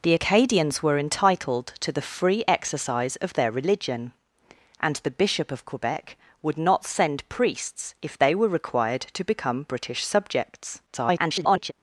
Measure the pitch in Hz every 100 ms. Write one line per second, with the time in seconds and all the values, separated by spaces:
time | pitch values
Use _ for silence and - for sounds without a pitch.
0 | 170 165 - 208 254 202 151 - 156 143
1 | 147 - 196 180 - 123 123 - - 147
2 | - - 180 208 - 180 - 147 - 120
3 | 127 - 185 - 117 120 156 202 - 120
4 | 120 _ _ _ _ - _ _ 156 143
5 | 147 - 202 - 147 131 - 135 120 143
6 | - - _ _ 156 147 165 190 - -
7 | 165 143 - - 240 - - - - _
8 | 156 - 135 180 220 170 - 123 113 127
9 | - - 185 220 131 123 147 123 - 123
10 | - 208 196 - - - - - _ -
11 | 120 175 185 - 156 190 - -